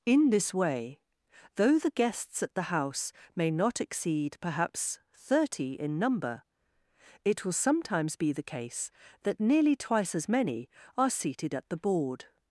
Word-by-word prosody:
In 275 +3 +7
this 210 -2 +3
way, 145 -8 -1 0.5
though 245 +10 +6
the 320 0 +1
guests 240 -5 -1
at - - -4
the 185 - 0
house 140 -4 -1 0.2
may 165 -2 +1
not 200 +10 +1
exceed 150 -4 -2
perhaps 170 -1 -1
thirty 260 - 0
in 150 +2 -4
number, 170 - 0 0.8
it 205 +1 +1
will 185 - -1
sometimes 180 - +1
be 155 -3 +1
the 150 - -5
case 120 -4 -6 0.3
that 200 +1 -2
nearly 290 +6 +5
twice 215 -9 0
as 160 -2 -2
many 210 - 0 0.3
are 260 +1 +4
seated 150 - -2
at 135 - -6
the 175 - -4
board. 155 -8 -1
180 Hz, 155 wpm, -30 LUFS, 150-240 Hz, 0.8 s, In